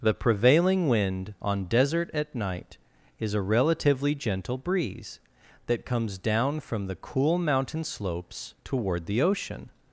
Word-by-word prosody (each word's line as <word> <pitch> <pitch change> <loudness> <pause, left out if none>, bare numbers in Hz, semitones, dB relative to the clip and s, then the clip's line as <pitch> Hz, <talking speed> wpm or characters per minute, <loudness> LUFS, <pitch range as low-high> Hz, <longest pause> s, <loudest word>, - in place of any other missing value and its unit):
The 110 - +4
prevailing 155 - +4
wind 100 -4 0
on 100 -1 -1
desert 140 - +2
at 150 0 -3
night 95 -7 -5 0.4
is 110 -2 -2
a 105 - +1
relatively 140 +6 +2
gentle 110 -4 -3
breeze 170 - -3 0.5
that 120 -1 -1
comes 115 -5 -2
down 115 +9 0
from 110 -9 -5
the 95 - -5
cool 145 - 0
mountain 155 -1 0
slopes 90 - -6
toward 95 -10 -2
the 105 +5 0
ocean. 195 +5 -1
120 Hz, 140 wpm, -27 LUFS, 100-150 Hz, 0.5 s, The